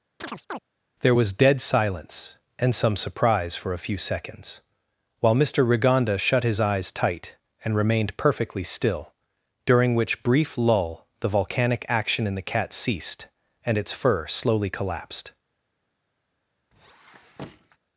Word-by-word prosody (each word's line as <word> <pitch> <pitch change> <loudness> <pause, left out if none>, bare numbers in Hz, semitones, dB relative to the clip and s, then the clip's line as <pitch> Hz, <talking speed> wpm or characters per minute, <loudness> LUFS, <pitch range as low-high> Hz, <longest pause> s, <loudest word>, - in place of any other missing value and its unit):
There 125 - +4
was 120 -5 +3
dead 135 +5 +4
silence, 110 -7 +1 0.2
and 125 0 +1
some 110 -1 +3
surprise 100 -4 +1
for 95 -3 -5
a - - -8
few 100 +3 -6
seconds, - - -4 0.6
while 115 -1 +4
Mister 140 +2 +3
Rigonda 120 -3 +2
shut 125 +5 +2
his 115 -3 +1
eyes 100 -4 +1
tight - - -4 0.3
and 110 -1 -3
remained 105 -1 0
perfectly - - -1
still, - - 0 0.5
during 125 -1 +4
which 115 -1 -1
brief 140 +6 +1
lull 105 -9 0
the 115 - -2
volcanic 120 +4 -1
action 115 -1 0
in 100 - -4
the 95 - -8
cat - - -3
ceased, - - +1 0.4
and 115 -2 0
its 105 -1 +1
fur - - -1
slowly 105 -4 0
collapsed. 95 -3 -5
110 Hz, 125 wpm, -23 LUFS, 100-120 Hz, 0.6 s, There